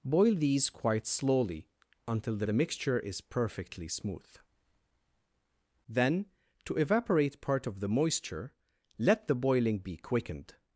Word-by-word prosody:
Boil 190 +11 +5
these 140 -5 +3
quite 110 -2 -1
slowly 125 - 0 0.4
until 115 -1 -2
the 105 0 -2
the 105 0 0
mixture 135 -1 +1
is 100 -1 -6
perfectly 95 -8 -5
smooth; - - -7 1.5
then, 130 - +2 0.4
to - - -4
evaporate 160 -5 +2
part 135 -2 -1
of 100 -5 -6
the 100 - -3
moisture, 150 +9 0 0.4
let 215 +2 +3
the 145 - +3
boiling 125 -4 +2
be 95 -3 -10
quickened. 85 - -4
125 Hz, 130 wpm, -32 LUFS, 105-145 Hz, 1.5 s, Boil